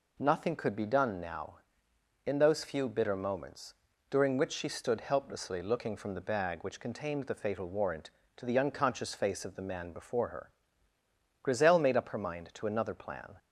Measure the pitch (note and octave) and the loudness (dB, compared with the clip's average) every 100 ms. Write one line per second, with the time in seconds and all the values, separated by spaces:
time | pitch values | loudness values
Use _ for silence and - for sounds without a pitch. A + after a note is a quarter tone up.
0 | _ _ C#3 C3 F3+ D3+ C3 G#2 G#2+ C3+ | _ _ 2 2 0 0 -2 -2 2 2
1 | B2+ F#2 E2+ E2 D2+ - _ _ _ _ | 2 -2 -6 -8 -10 -14 _ _ _ _
2 | _ _ - C#3+ D3+ D#3 - C#3+ C3 A2 | _ _ -2 6 6 6 -2 -2 0 0
3 | G#2 F#2+ G2 F#2+ C2+ - - _ _ _ | 0 0 -2 -4 -8 -14 -18 _ _ _
4 | _ C#3 C#3 C3 E3 - D3 - - A2+ | _ 4 4 4 0 -2 -6 -4 -2 -2
5 | - C#3 C#3 G2 - F2+ F2+ B2 A#2 G2+ | 2 0 0 -10 -6 -6 -2 -2 -2 -6
6 | G#2 F#2+ F#2 G#2+ F2+ E2+ F#2+ - A#2+ A2+ | -6 -6 -2 0 0 -4 -8 -8 -8 -6
7 | D3+ D3 B2 A2 G#2+ F#2+ F2 G2+ G2 D#2+ | -4 -4 -4 -4 -4 -4 -4 -2 -2 -2
8 | - _ _ - B2 B2 C#3+ - C3+ - | -10 _ _ -10 0 2 2 2 0 0
9 | A2+ - G#2 F#2 G2 E2+ F#2+ F2+ F2 D#2+ | -8 -2 -2 -2 -8 -8 -6 -6 -8 -12
10 | - A#2+ G2 D#2 - _ _ _ _ _ | -4 -2 -2 -6 -14 _ _ _ _ _
11 | _ _ _ _ - A#2+ D#3 F3 C#3 A#2+ | _ _ _ _ -2 6 8 8 6 4
12 | - A2+ F#2+ E2+ E2+ - G#2+ A2 G#2+ F2+ | 0 -6 -4 -6 -12 -6 -2 0 -2 -6
13 | - C2+ - - _ | -10 -10 -12 -20 _